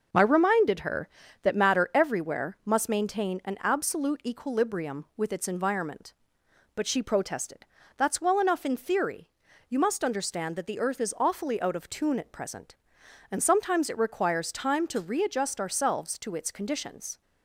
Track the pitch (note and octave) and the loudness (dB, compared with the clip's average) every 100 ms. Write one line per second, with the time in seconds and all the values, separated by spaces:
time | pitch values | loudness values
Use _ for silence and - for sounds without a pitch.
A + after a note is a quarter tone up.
0 | _ - G#3 D#4 F#4 A4+ E4+ F3+ - - | _ 4 6 6 6 6 4 2 -2 -6
1 | - - - - F#3+ G3+ G3 F#3 F3 C#4 | -6 -16 -20 -2 0 4 4 4 4 4
2 | D#4 G#3 D#3+ D3 C#3 - - A3 - G#3 | 2 0 -2 -2 -4 -6 0 0 2 0
3 | G#3+ A3+ G3 F#3 - G3 G3+ C#4+ - E4 | 0 -2 -4 -4 -6 -2 0 0 0 -2
4 | C#4 D4+ A#3+ A#3+ C#4+ A3+ A#3 G3 D#3 C#3 | -2 -2 -4 -6 -4 0 0 -2 -6 -8
5 | - - G#3+ F#3+ - F3+ F#3+ G3+ D#3+ - | -10 -6 -4 -2 -4 -2 0 0 -4 -8
6 | - _ _ _ _ _ _ - G#3 C4+ | -16 _ _ _ _ _ _ -6 -2 -2
7 | A3 G3+ F#3 C3 - - - _ - _ | 2 0 0 -6 -8 -12 -20 _ -20 _
8 | C#4+ - F4 G4 F#4+ F4 C#4+ B3+ - F#4+ | 0 2 2 4 2 2 -2 -4 0 0
9 | G3 A2 - _ _ - _ B3+ G4 - | 0 -4 -18 _ _ -20 _ 2 2 2
10 | C4+ G3+ - F3 D#3+ E3 F3+ G3+ B3 B3+ | 0 0 -4 -4 -4 -4 -6 -2 -2 0
11 | A3 - C#4 F#4 D4+ A3 F#3 F3 - - | -4 2 0 0 -2 0 0 -2 -8 -2
12 | D4+ B3+ - - B2 G2 - - _ _ | 0 0 -4 -10 -10 -10 -16 -20 _ _
13 | - - - G#3+ - G4 G4+ F4 D4 A3+ | -20 -20 -8 -2 4 2 4 0 0 -2
14 | A3 - F3 E3 E3+ - C4+ D4 E4 G#3+ | -2 0 0 0 -4 -4 -2 0 0 -4
15 | E3+ - G#4 B3+ C4+ - F#3+ - C4+ D3+ | -4 -2 0 0 -2 -4 -4 0 0 0
16 | E3 - - E3+ - - G#3 D4 A2+ - | -6 -10 -6 -6 -8 -6 -4 -4 -6 -12
17 | - - _ _ | -12 -14 _ _